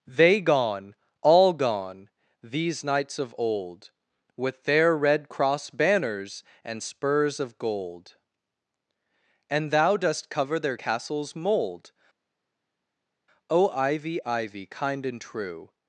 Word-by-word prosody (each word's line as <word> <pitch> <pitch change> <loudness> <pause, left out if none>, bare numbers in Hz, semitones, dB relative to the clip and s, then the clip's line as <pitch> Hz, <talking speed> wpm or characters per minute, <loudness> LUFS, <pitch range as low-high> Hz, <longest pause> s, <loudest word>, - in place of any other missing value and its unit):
They 165 - +6
gone, 110 - +1 0.3
all 180 +5 +8
gone, 95 - -3 0.3
these 155 +7 -4
knights 140 0 -2
of 130 -5 -6
old, 100 -7 -5 0.4
With 130 +1 -5
their 160 +3 +5
red 145 0 +2
cross 140 0 -1
banners 115 - 0 0.2
and 115 -1 -9
spurs 145 +3 -1
of 130 -5 -6
gold. 90 -6 -7 1.3
And 150 +1 -1
thou 155 +7 +4
dost 155 -5 -2
cover 150 +3 -2
their 145 -6 -3
castle's 145 +7 -4
mould, 165 - -2 1.6
O, 180 +5 +4
Ivy, 150 +4 -2
Ivy, 110 -5 -5
kind 140 +7 -5
and 120 -3 -6
true 90 -6 -10
140 Hz, 115 wpm, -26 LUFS, 110-155 Hz, 1.6 s, all